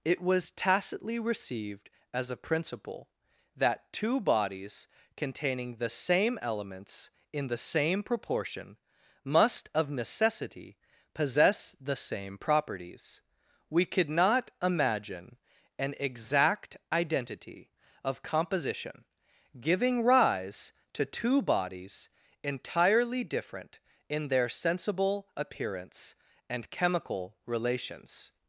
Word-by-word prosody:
It 175 +2 +2
was 185 0 +2
tacitly 200 +4 0
received 110 - -3 0.2
as 125 0 -1
a 125 - -5
principle, 160 0 -4 0.5
that - - 0
two 235 +5 +1
bodies 100 - -1 0.3
containing 130 -4 -3
the 115 0 -3
same 190 - +3
elements 100 -4 -5 0.2
in 145 -2 -3
the 120 -1 -2
same 160 - +3
proportion, 235 +1 -4 0.5
must 160 - +5
of 155 -2 +2
necessity 210 - +1 0.4
possess 150 +6 +4
the 140 +1 -3
same 100 -5 -2
properties. 100 - -2 0.5
We 170 +3 +4
could 180 -3 +1
not 190 +11 +3
imagine 115 - -1 0.4
an 135 +1 -2
exact 140 - +2
identity 160 -8 -3 0.3
of 135 -2 -4
composition 170 +4 -2 0.5
giving 235 - +2
rise 230 - +4 0.2
to 145 - 0
two 240 - +2
bodies 95 - -2 0.3
entirely 200 - +2
different - - -7 0.3
in 150 0 -3
their 130 -2 +3
sensible 195 - 0
appearance 95 -10 -4 0.3
and 125 -1 -5
chemical 165 - -1
relations. 120 +1 -3
150 Hz, 100 wpm, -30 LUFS, 120-185 Hz, 0.5 s, must